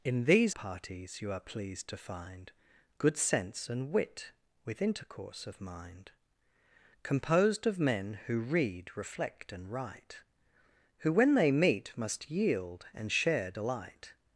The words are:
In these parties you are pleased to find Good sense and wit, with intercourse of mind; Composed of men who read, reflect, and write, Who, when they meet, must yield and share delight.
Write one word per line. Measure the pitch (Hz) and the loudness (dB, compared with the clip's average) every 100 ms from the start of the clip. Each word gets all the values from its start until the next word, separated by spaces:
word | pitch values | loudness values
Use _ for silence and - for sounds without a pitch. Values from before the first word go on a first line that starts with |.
In | 131 123 | 0 0
these | 120 208 233 | 6 6 6
parties | - 101 90 - 92 92 - | 0 -8 -8 -10 -10 -10 -8
you | 104 | -6
are | 95 | -6
pleased | - 113 98 92 - | -6 -8 -6 -8 -10
to | 101 | -10
find | - 90 87 92 92 _ _ _ _ _ | -8 -10 -10 -14 -18 _ _ _ _ _
Good | 147 151 | 2 4
sense | - 131 92 - - | 0 0 0 -10 -6
and | 120 135 | -6 0
wit, | 196 - - - _ _ _ | 0 0 -8 -18 _ _ _
with | - 110 | -12 -2
intercourse | 208 208 - - 98 - - | -2 -2 -10 -14 -14 -12 -14
of | - | -12
mind; | 95 87 87 90 95 _ _ _ _ _ _ _ _ _ | -10 -10 -12 -16 -20 _ _ _ _ _ _ _ _ _
Composed | - 139 - 165 208 202 | -2 -2 4 6 6 4
of | 233 190 | -2 2
men | 143 107 101 104 - | 2 2 -2 -8 -4
who | 117 | -2
read, | 117 170 120 90 92 - | 0 2 0 -2 -10 -10
reflect, | 98 - 156 _ - | -8 -6 -6 _ -14
and | 92 92 | -12 -8
write, | 123 120 - _ - _ _ _ _ _ _ _ _ | -6 -8 -12 _ -20 _ _ _ _ _ _ _ _
Who, | 156 | 2
when | 165 269 | 6 6
they | 277 156 | 8 6
meet, | 139 175 101 - - | 6 6 4 -4 -6
must | 110 - - | -6 -6 -4
yield | 170 214 107 90 90 - | 0 2 0 -2 -12 -14
and | - 107 | -8 -2
share | - 165 147 92 | 2 2 0 -2
delight. | 107 110 123 85 - - - _ | -4 -4 -4 -8 -16 -20 -20 _